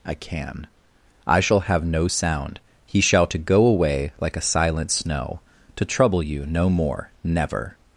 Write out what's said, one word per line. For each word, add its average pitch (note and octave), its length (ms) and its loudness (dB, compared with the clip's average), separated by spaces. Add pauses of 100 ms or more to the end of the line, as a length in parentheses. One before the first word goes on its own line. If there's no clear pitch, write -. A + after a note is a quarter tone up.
I E2+ 100 -6
can. - 520 -10 (600)
I F2 120 4
shall G2 220 4
have E2+ 240 0
no E2 220 0
sound; D#2 540 -4 (260)
he - 160 2
shall F2+ 260 4
to - 100 -6
go F#2+ 280 4
away D2+ 460 2 (100)
like D#2+ 160 -4
a D#2 40 -6
silent D#2+ 500 0
snow, - 520 -6 (340)
to - 100 -2
trouble F#2+ 360 2
you D2 240 -4
no E2+ 240 0
more, E2 420 -2 (120)
never!" D#2 540 -2 (200)